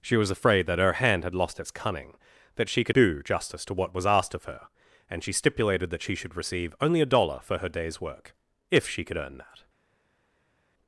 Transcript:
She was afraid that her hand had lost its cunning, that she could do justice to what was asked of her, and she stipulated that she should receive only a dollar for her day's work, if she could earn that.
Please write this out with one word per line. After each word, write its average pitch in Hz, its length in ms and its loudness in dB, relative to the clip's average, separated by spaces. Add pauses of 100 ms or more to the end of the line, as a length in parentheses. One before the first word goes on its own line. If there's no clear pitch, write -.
She - 160 0
was 104 140 2
afraid 98 340 4
that 87 140 0
her 92 140 4
hand 104 300 2
had 90 120 -6
lost 90 260 -2
its - 140 -10
cunning, 76 420 -6 (400)
that 113 140 -2
she 120 160 0
could 117 100 -2
do 90 300 4
justice - 440 -6
to 101 80 -8
what 90 200 -2
was 92 120 -4
asked 101 280 4
of 90 120 -10
her, - 220 -14 (400)
and 87 140 -8
she 101 100 -6
stipulated 95 580 0
that 82 120 -8
she 95 140 -4
should - 200 -12
receive 87 440 -6
only 165 200 2
a 147 60 4
dollar 98 340 4
for - 180 -4
her 92 100 -4
day's 82 320 -6
work, - 340 -12 (360)
if 156 180 2
she - 160 -6
could - 140 -6
earn 69 200 -8
that. - 260 -20 (1200)